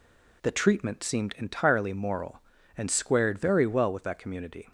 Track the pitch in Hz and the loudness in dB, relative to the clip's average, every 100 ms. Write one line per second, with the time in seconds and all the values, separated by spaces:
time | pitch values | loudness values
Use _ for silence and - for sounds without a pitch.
0 | _ _ _ _ 120 - 202 208 107 104 | _ _ _ _ -4 2 2 4 -2 -6
1 | - 117 104 - 104 - 160 117 101 98 | -4 -2 -4 -6 -10 0 2 2 0 -4
2 | 101 92 87 - _ _ _ - 107 - | -2 -4 -6 -14 _ _ _ -8 -2 -4
3 | - 127 110 101 170 190 117 120 113 95 | 2 2 2 2 2 4 2 2 0 -2
4 | 98 92 98 92 87 85 - | -6 -6 -8 -8 -10 -14 -16